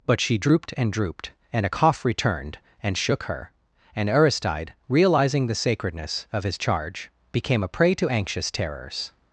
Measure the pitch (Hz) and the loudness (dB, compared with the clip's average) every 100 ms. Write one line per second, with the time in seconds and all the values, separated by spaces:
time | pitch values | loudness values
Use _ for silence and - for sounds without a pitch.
0 | - 117 - 113 143 165 - - 117 101 | 2 0 2 0 4 2 2 -2 -2 0
1 | 92 - - _ _ 117 95 - 160 - | -4 -6 -14 _ _ -2 -2 4 4 4
2 | 127 107 123 80 71 - _ _ 104 92 | -2 0 0 -2 -6 -12 _ _ -4 -2
3 | - 135 - - - _ _ _ _ - | 0 -2 -2 -8 -8 _ _ _ _ -4
4 | 104 131 156 - 101 78 82 - - 135 | 2 4 4 4 -2 -4 -8 -14 0 2
5 | 185 156 139 143 123 104 131 113 95 82 | 4 4 4 2 0 0 0 0 -2 -6
6 | 76 - - 107 95 - - 87 78 - | -8 -8 -6 -4 -4 -2 0 0 -2 -10
7 | - _ _ 120 - 120 95 - 170 185 | -16 _ _ -4 0 0 0 2 2 4
8 | 160 120 95 92 - - 85 69 65 - | 0 0 -2 -4 -6 -4 -6 -6 -10 -10
9 | - _ _ | -12 _ _